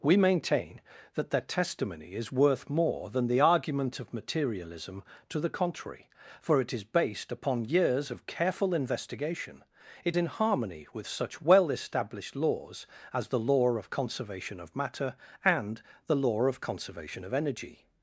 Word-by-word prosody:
We 160 Hz, +7 st, +7 dB
maintain 185 Hz, -3 st, +3 dB, 0.3 s
that -, -, -3 dB
their -, -, 0 dB
testimony 80 Hz, +2 st, -3 dB
is 115 Hz, +2 st, -5 dB
worth 135 Hz, 0 st, +4 dB
more 165 Hz, +3 st, 0 dB
than 125 Hz, -1 st, +1 dB
the 125 Hz, +2 st, +3 dB
argument 145 Hz, -5 st, +4 dB
of 125 Hz, -, -11 dB
materialism 100 Hz, -, -4 dB, 0.3 s
to 155 Hz, -, -2 dB
the 170 Hz, -, 0 dB
contrary, 175 Hz, -2 st, -4 dB, 0.3 s
for 150 Hz, -3 st, +4 dB
it 130 Hz, -1 st, -2 dB
is 115 Hz, -4 st, -3 dB
based 110 Hz, -, 0 dB
upon 120 Hz, -2 st, -2 dB
years 145 Hz, -5 st, +3 dB
of 120 Hz, -, -9 dB
careful 185 Hz, +2 st, 0 dB
investigation, 155 Hz, +2 st, -3 dB, 0.4 s
it 175 Hz, 0 st, 0 dB
in 175 Hz, -1 st, +3 dB
harmony 115 Hz, -, -1 dB
with -, -, -8 dB
such -, -, -4 dB
well 180 Hz, 0 st, +8 dB
established -, -, -4 dB
laws -, -, -2 dB, 0.3 s
as -, -, -2 dB
the 125 Hz, -, 0 dB
law 125 Hz, +1 st, +4 dB
of 110 Hz, -3 st, -4 dB
conservation 105 Hz, -7 st, -5 dB
of 85 Hz, -1 st, -14 dB
matter -, -, -3 dB, 0.3 s
and 110 Hz, +2 st, +3 dB, 0.3 s
the 155 Hz, -3 st, +4 dB
law 120 Hz, -3 st, +2 dB
of 135 Hz, 0 st, +1 dB
conservation -, -, -7 dB
of -, -, -9 dB
energy. 140 Hz, -4 st, -3 dB
130 Hz, 155 wpm, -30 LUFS, 115-160 Hz, 0.4 s, well